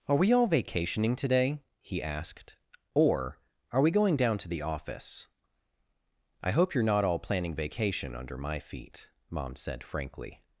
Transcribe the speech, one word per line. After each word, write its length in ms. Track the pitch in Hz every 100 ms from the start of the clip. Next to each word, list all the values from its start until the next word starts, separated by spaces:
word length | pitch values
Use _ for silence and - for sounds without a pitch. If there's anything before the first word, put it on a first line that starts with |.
| -
"Are 80 |
we 180 | 143 196
all 140 | 247 233
vacationing 680 | 151 - 85 85 - 110
today?" 440 | 127 127 127 127 147 _ _
he 200 | - 90
asked. 560 | 76 73 80 - - - _ - _
"Or 460 | 151 156 76 64 - _ _ _
are 100 | 123
we 100 | 151
going 260 | 196 208 143
down 200 | 120 104
to 80 | 87
the 140 | 82
office?" 640 | 76 78 - - - - - _ _ _ _ _ _ _ _ _ _ _
"I 80 | 90
hope 220 | 117 180
you're 100 | 131
not 220 | 113 104
all 140 | 98 85
planning 360 | - 95 87
vacation 600 | 78 76 - 107 - 69
under 220 | 60 64 64
my 220 | 71 76
feet," 500 | - 64 57 - - _ _
Mom 260 | 80 67
said 280 | 65 - 64
frankly. 580 | - 76 67 - 58 - _ _